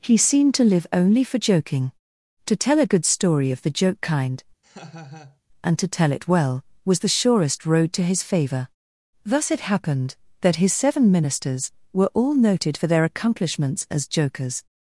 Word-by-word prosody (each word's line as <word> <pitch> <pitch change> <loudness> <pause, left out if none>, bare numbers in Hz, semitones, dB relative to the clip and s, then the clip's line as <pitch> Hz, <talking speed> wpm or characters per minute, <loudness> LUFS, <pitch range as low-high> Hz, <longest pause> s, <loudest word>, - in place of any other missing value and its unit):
He 235 -2 +4
seemed 280 +5 +4
to 260 - +3
live 180 -6 +3
only 205 +8 +3
for 255 +1 -4
joking. 155 - 0 0.6
To 220 - +2
tell 280 +10 +2
a 285 - +3
good 185 -6 +1
story 150 -8 +2
of 130 - -7
the 160 - -2
joke 185 +5 -1
kind, 135 -4 -3 1.2
and 165 -2 0
to 190 - -1
tell 165 -3 0
it 135 - -6
well, 145 -7 0 0.2
was 185 -3 +2
the 195 -4 +1
surest 200 - +1
road 160 0 +2
to 190 - -1
his 180 0 0
favor. 135 -9 -3 0.5
Thus 280 +9 -1
it 315 -10 -3
happened 145 -10 -3 0.2
that 180 -3 +2
his 190 +2 +2
seven 275 - +3
ministers 140 -5 -1 0.2
were 190 +1 +1
all 265 +6 +1
noted 185 - +1
for 170 - -2
their 165 -1 +3
accomplishments 165 -5 -3
as 145 -4 -3
jokers. 135 -5 -3
175 Hz, 175 wpm, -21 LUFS, 150-210 Hz, 1.2 s, He